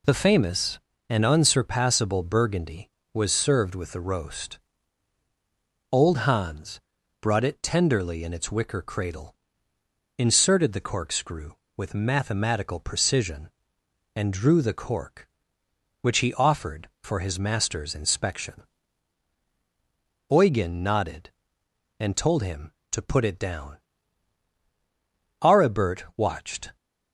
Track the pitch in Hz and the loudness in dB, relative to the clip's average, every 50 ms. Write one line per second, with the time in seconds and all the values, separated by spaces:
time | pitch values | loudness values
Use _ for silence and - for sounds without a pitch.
0 | _ - 135 - - 190 214 180 107 85 90 - - - - - _ _ _ _ | _ 2 0 4 4 4 4 6 4 2 0 -2 -4 -4 -6 -10 _ _ _ _
1 | _ _ 117 107 110 120 147 165 151 - - 135 117 - - 123 123 127 120 - | _ _ 2 2 4 6 6 6 6 4 4 2 0 0 -2 0 0 2 2 0
2 | 117 95 98 92 87 85 101 113 117 113 101 90 82 78 78 85 - _ _ _ | 0 0 -2 -4 -2 0 2 2 2 2 -2 -4 -6 -6 -12 -14 -16 _ _ _
3 | _ _ _ 110 107 95 - - - 147 143 127 104 92 90 92 85 - - 92 | _ _ _ -2 0 0 0 0 2 2 2 2 2 -2 -4 -8 -10 -8 -10 -8
4 | 87 95 95 87 76 73 - - - - - - _ _ _ _ _ _ _ _ | -4 -4 -4 -4 -6 -8 -12 -12 -12 -12 -14 -20 _ _ _ _ _ _ _ _
5 | _ _ _ _ _ _ _ _ _ _ _ _ _ _ _ _ _ _ - 127 | _ _ _ _ _ _ _ _ _ _ _ _ _ _ _ _ _ _ 2 4
6 | 147 175 175 127 104 139 127 107 92 85 78 76 78 - - - _ _ _ _ | 4 4 4 2 2 0 0 0 -2 -4 -10 -12 -14 -16 -18 -18 _ _ _ _
7 | _ _ _ _ - 107 104 110 120 139 - _ - - - 170 180 160 127 101 | _ _ _ _ -2 2 2 2 2 0 -4 _ -6 0 2 2 4 4 2 2
8 | 90 87 85 82 82 82 87 82 - - 104 110 113 - - - - - - - | 0 -2 -6 -6 -6 -6 -6 -8 -8 -4 -4 -4 -4 -4 -6 -8 -8 -6 -6 -6
9 | 92 87 82 78 78 - _ _ _ _ _ _ _ _ _ _ _ _ _ _ | -6 -6 -6 -10 -14 -16 _ _ _ _ _ _ _ _ _ _ _ _ _ _
10 | _ _ _ - 123 117 110 - - - 190 185 165 117 101 101 - - - 95 | _ _ _ 0 2 4 4 4 4 4 4 4 2 0 -2 -4 -6 -6 -6 -6
11 | 78 - - - - - 87 78 73 80 - _ _ _ _ - 98 - - 101 | -6 -6 -6 -8 -6 -8 -12 -10 -12 -14 -16 _ _ _ _ -10 -8 -6 -4 -2
12 | 107 120 135 143 127 - 107 98 104 113 117 104 98 - 90 82 _ - - - | -2 0 0 0 -2 -2 -2 -2 0 0 -2 -2 -4 -6 -8 -8 _ -6 -2 0
13 | - - 139 135 110 87 76 71 78 - _ _ _ _ _ _ _ _ _ _ | 0 2 2 0 0 -2 -8 -12 -14 -18 _ _ _ _ _ _ _ _ _ _
14 | _ _ _ 110 104 101 98 95 104 143 170 170 127 110 - - - - 120 92 | _ _ _ -2 -2 -2 -2 2 4 4 4 4 2 0 -4 -4 -6 -6 -6 -6
15 | 67 - _ - - _ _ _ _ _ _ _ _ _ _ _ _ _ _ _ | -6 -10 _ -20 -20 _ _ _ _ _ _ _ _ _ _ _ _ _ _ _
16 | - 123 113 - - 123 - - 127 - 147 - - 82 76 78 - - _ _ | -2 0 0 2 0 0 2 4 4 4 4 2 -4 -10 -10 -10 -16 -20 _ _
17 | - - 107 92 92 98 87 90 98 104 113 110 - - - 82 73 78 - 76 | -6 -4 -4 -2 -2 -4 -4 -2 -2 -2 0 -2 -2 -2 -4 -6 -8 -8 -10 -6
18 | 78 - - - - 98 - - - - - - - _ _ _ _ _ _ _ | -2 -4 -2 -2 -2 -6 -4 -8 -12 -12 -14 -20 -20 _ _ _ _ _ _ _
19 | _ _ _ _ _ _ _ _ _ _ _ _ _ _ _ _ _ _ _ _ | _ _ _ _ _ _ _ _ _ _ _ _ _ _ _ _ _ _ _ _
20 | _ _ _ _ _ _ 139 160 196 202 143 117 92 82 87 87 90 101 104 104 | _ _ _ _ _ _ 4 6 6 6 4 2 0 -2 -4 -2 0 0 0 0
21 | 92 82 - 80 - - _ _ _ _ _ _ _ _ _ _ _ _ _ _ | 0 -2 -8 -14 -20 -20 _ _ _ _ _ _ _ _ _ _ _ _ _ _
22 | 110 101 98 - - 151 175 151 101 90 80 73 76 78 _ _ _ _ - - | -2 -2 -2 0 2 2 2 2 0 -4 -6 -8 -12 -16 _ _ _ _ -8 -8
23 | - - - 135 113 104 87 - 101 92 87 78 73 71 73 _ _ _ _ _ | -6 0 2 2 2 2 -2 -2 -6 -6 -6 -8 -10 -14 -18 _ _ _ _ _
24 | _ _ _ _ _ _ _ _ _ _ _ _ _ _ _ _ _ _ _ _ | _ _ _ _ _ _ _ _ _ _ _ _ _ _ _ _ _ _ _ _
25 | _ _ _ _ _ _ _ _ - 160 196 208 175 120 101 110 101 87 92 - | _ _ _ _ _ _ _ _ 6 6 8 8 6 4 2 0 0 0 -2 -4
26 | - - _ - 87 87 80 - _ - - - - - _ _ _ _ _ _ | -10 -14 _ 0 0 0 0 -4 _ -12 -12 -12 -12 -16 _ _ _ _ _ _
27 | _ _ | _ _